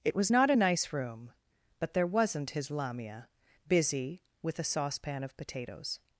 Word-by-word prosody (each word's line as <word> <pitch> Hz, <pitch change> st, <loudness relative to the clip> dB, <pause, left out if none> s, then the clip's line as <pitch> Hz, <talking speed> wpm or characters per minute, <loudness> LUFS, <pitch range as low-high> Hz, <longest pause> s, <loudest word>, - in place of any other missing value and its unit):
It -, -, +1 dB
was 200 Hz, +3 st, +3 dB
not 255 Hz, +4 st, +7 dB
a 285 Hz, -, +7 dB
nice 185 Hz, -9 st, +4 dB
room, 120 Hz, -4 st, -6 dB, 0.5 s
but 165 Hz, 0 st, -4 dB
there 180 Hz, -1 st, +4 dB
wasn't 180 Hz, -8 st, +1 dB
his 145 Hz, -3 st, -5 dB
Lamia, 120 Hz, -5 st, -6 dB, 0.4 s
busy 155 Hz, -2 st, +2 dB, 0.2 s
with 160 Hz, 0 st, -4 dB
a 165 Hz, -, -3 dB
saucepan 140 Hz, -2 st, -2 dB
of 135 Hz, 0 st, -11 dB
potatoes. 125 Hz, -2 st, -7 dB
150 Hz, 165 wpm, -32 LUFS, 130-175 Hz, 0.5 s, not